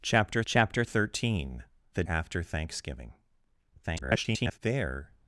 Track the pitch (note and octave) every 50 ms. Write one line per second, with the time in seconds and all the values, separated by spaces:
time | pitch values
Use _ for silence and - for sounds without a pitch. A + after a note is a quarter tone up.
0 | - - - A2 G#2+ - - A#2 A2+ - - B2 A2+ A2 - A#2+ A#2 - - A2
1 | G#2 G#2+ - - - A#2 A2 F2+ C#2 C2+ B1+ A1+ - _ _ _ _ _ _ -
2 | F2 E2+ E2+ D#2+ E2 - - F2+ E2 - - D#2 D#2 D2+ - - - - B1+ C2
3 | C2 A1 - _ _ _ _ _ _ _ _ _ _ _ _ - _ - E2 D#2+
4 | - C2 A2+ - - - A2+ - B2+ A#2 - - - A2 B2 C#3 G2+ C2+ C2 C#2
5 | C#2 - - _ _